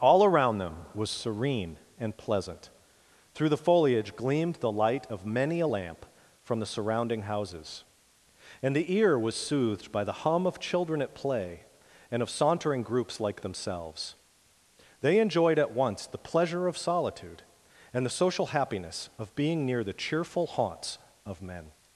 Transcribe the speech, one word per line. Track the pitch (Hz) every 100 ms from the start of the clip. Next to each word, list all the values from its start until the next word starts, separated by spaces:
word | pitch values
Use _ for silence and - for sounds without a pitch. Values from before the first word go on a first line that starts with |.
All | 127 180
around | 208 165 127 104
them | 90 80 82
was | 104 107
serene | - 120 107 135 123 87 80 - -
and | 110 -
pleasant; | - 104 90 80 - - _ _ _ _ _
through | - 151
the | 147
foliage | 175 175 147 117 104
gleamed | - 123 151 170
the | 160 117
light | 104 110 135 -
of | 104 101
many | 117 143 170
a |
lamp | 160 104 87 82 - _ - _
from | - 117
the | 104
surrounding | - 107 113 117 113
houses; | 104 107 98 87 78 - - _ _ _ _ _ - -
and | 131 143
the | 175
ear | 190 214 135
was | 113
soothed | - - 147 117 104 -
by | 104
the | 101 -
hum | 156 170
of | 185 -
children | - 180 170 156
at | 131
play, | - 139 123 90 85 - _ - - -
and | 117
of | 117
sauntering | - 151 170 160 131
groups | 107 123 117 -
like | 104 -
themselves; | 98 90 - 90 82 78 - - _ _ _ _ _ _ - _
they | 139 202
enjoyed | 214 165 170 156
at | 139
once | 110 131 98
the | - -
pleasure | - 165 170 175 180
of | -
solitude, | - 175 127 - 87 82 - _ _ - -
and | 123
the | 127 -
social | 180 180 170
happiness | 151 131 101 85 - - -
of | 107
being | - 147 165
near | 131 123
the | 98 -
cheerful | - 156 170 -
haunts | 165 - 107 82 - - - _
of | 104 90
men. | 92 90 78 _ _